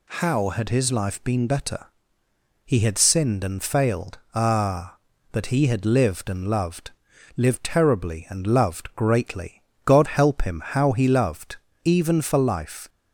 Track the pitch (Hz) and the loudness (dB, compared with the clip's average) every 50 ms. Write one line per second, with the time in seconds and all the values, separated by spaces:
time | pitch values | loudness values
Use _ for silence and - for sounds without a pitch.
0 | _ _ - - 175 170 156 113 101 95 87 113 113 - 117 127 131 123 127 110 | _ _ -6 -4 -2 0 0 0 0 -2 -2 -4 -4 -2 -2 -2 0 0 -2 -2
1 | 101 98 - - - - 123 123 120 117 139 139 - - - - - _ _ _ | -2 -4 -6 -6 -4 -2 -2 -2 0 0 -2 -4 -4 -8 -10 -10 -12 _ _ _
2 | _ _ _ _ _ _ _ _ _ _ _ _ _ - 135 117 104 117 98 - | _ _ _ _ _ _ _ _ _ _ _ _ _ 0 0 2 2 2 2 2
3 | - - - 165 151 123 104 92 92 95 95 92 - - - 143 139 123 101 85 | 2 2 4 2 0 0 -2 -2 -4 -6 -6 -6 -6 -2 0 0 0 0 -2 -4
4 | 87 - - - _ _ - 113 113 113 113 107 104 101 92 87 87 87 - _ | -8 -12 -16 -20 _ _ -4 0 0 2 2 0 0 -2 -4 -6 -10 -12 -18 _
5 | _ _ _ _ _ _ - 113 101 - 127 131 151 131 120 101 92 107 113 135 | _ _ _ _ _ _ -6 -6 -4 -2 0 2 2 2 0 0 0 2 2 4
6 | 131 104 87 - - - 95 92 92 101 110 107 92 85 85 - - - - _ | 2 2 0 -4 -8 -8 -8 -6 -4 -2 -2 -2 -4 -6 -8 -14 -18 -20 -20 _
7 | _ _ _ - - - - - 120 127 123 - - - - 170 165 151 123 92 | _ _ _ -20 -20 -12 -4 0 2 2 0 0 -6 -2 2 2 4 4 2 2
8 | 92 85 80 80 82 - 95 95 92 101 117 131 117 90 82 - - - _ - | -2 -8 -8 -8 -10 -10 -10 -6 0 2 2 2 2 2 -2 -8 -16 -16 _ -2
9 | 110 110 117 120 117 - - 92 87 - _ _ _ _ _ _ _ - 135 143 | 0 2 2 2 0 -4 -10 -12 -12 -14 _ _ _ _ _ _ _ 6 6 6
10 | 151 - - - 143 151 139 - - - 85 80 - - - 139 143 143 120 107 | 6 4 2 2 2 2 4 2 0 -2 -2 -6 -8 -4 -2 0 2 2 2 2
11 | 131 127 131 127 113 85 76 - - _ - - _ _ _ _ _ 170 175 180 | 2 4 4 2 2 0 -4 -10 -16 _ -18 -20 _ _ _ _ _ 2 2 2
12 | 160 160 170 160 143 - - 139 131 127 98 82 78 - - - - - _ _ | 2 2 0 0 0 0 0 2 2 2 0 -2 -6 -10 -14 -18 -18 -20 _ _
13 | _ _ | _ _